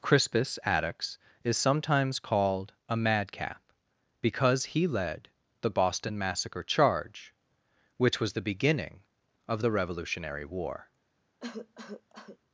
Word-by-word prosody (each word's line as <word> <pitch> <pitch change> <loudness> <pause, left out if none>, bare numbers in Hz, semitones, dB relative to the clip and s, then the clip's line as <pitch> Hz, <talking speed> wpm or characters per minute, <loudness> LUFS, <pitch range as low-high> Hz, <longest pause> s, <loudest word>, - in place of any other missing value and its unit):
Crispus - - +4
Attucks - - 0 0.2
is 115 -2 +1
sometimes 140 -1 +3
called 100 -4 0 0.2
a 115 - 0
madcap, 110 -3 -1 0.6
because 130 +3 +3
he 165 +4 +1
led 90 - -4 0.3
the - - +1
Boston 105 +4 0
Massacre 95 -2 -3
charge, - - +2 0.6
which 125 -1 +3
was 110 -3 -1
the - - -3
beginning 135 +9 0 0.5
of 115 0 -3
the 120 -2 +3
Revolutionary 85 -6 -3
War. 90 +3 -7
110 Hz, 105 wpm, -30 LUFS, 95-130 Hz, 0.6 s, Crispus